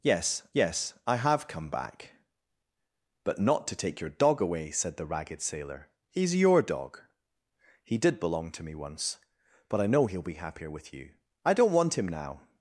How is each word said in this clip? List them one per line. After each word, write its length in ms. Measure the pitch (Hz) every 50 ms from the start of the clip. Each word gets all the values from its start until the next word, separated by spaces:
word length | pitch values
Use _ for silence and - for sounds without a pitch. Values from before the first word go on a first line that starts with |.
"Yes 460 | - 147 104 87 - - - - - _
yes, 480 | _ 143 107 85 - - - - - _ _ 117
I 80 | 123
have 320 | 120 120 147 151 143 - -
come 220 | - 82 80 73
back, 420 | - 64 64 - - - - - - _ _ _ _ _ _ _ _ _ _ _ _ _ _ _ _ _ _ _ _ _ _
but 160 | 85 - -
not 260 | 98 120 151 - - -
to 80 | 127
take 240 | - - 90 73 -
your 100 | 82 78
dog 300 | 73 _ 143 147 156 -
away," 300 | 101 87 87 82 78 76
said 260 | 73 - - 87 76
the 100 | - 82
ragged 360 | 76 82 78 78 - 82 76
sailor. 480 | - - - 76 73 69 69 67 - _ _ _ _ _
"He's 260 | _ 185 185 175 175
your 260 | 185 190 185 185 170
dog 400 | 113 - 82 67 69 65 - - - _ _ _ _ _ _ _ _ _ _ _ _ _ _ _ _
he 140 | - 117 113
did 220 | 135 175 135 107
belong 320 | 87 82 82 80 82 82
to 120 | - - 82
me 100 | 80 78
once, 440 | 78 71 73 76 - - - - - _ _ _ _ _ _ _ _ _ _
but 120 | - 101
I 60 | 101
know 200 | 101 127 147 139
he'll 160 | 104 95 90
be 120 | 78 - 78
happier 360 | 76 85 80 - - 82 78
with 240 | 76 76 - - -
you. 180 | 67 65 - _ _ _ _ _ _ _
I 100 | 165 196
don't 180 | 240 240 220
want 260 | 170 170 170 165 - 135
him 100 | 104 87
now." 340 | 82 78 73 69 69 - - _ _ _